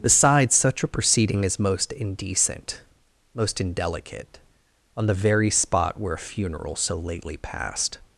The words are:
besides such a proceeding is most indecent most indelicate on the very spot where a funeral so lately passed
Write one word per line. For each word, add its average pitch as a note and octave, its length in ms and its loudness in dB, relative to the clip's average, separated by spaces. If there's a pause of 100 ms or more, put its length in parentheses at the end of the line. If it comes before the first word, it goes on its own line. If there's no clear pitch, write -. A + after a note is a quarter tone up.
besides C#3 540 6
such - 260 2
a D#3 60 0
proceeding G#2+ 560 2
is F#2+ 160 -2
most G2 320 0
indecent - 880 -4 (540)
most G#2+ 260 -2
indelicate F2 760 -6 (580)
on A2 80 -2
the G#2+ 80 2
very G#2+ 380 4
spot - 480 0
where F#2 160 -4
a - 100 -14
funeral D#2+ 540 -6
so - 200 -4
lately E2+ 380 -8
passed - 640 -8 (180)